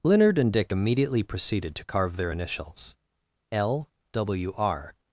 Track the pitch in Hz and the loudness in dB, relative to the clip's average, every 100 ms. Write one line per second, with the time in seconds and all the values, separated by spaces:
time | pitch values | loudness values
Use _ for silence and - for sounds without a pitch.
0 | 156 208 214 175 120 107 98 95 104 123 | 4 6 6 6 4 2 0 0 2 2
1 | 139 123 104 98 - 104 82 76 - 101 | 2 0 -2 -4 -2 -2 -4 -10 -4 -2
2 | 92 90 87 82 87 - 78 - - - | -2 -2 -4 -4 -6 -8 -10 -14 -18 -20
3 | _ _ _ _ _ 107 104 143 147 _ | _ _ _ _ _ -2 0 -2 -6 _
4 | _ 113 104 95 92 - 104 78 76 _ | _ -4 -2 -2 -4 -2 -2 -2 -8 _
5 | _ | _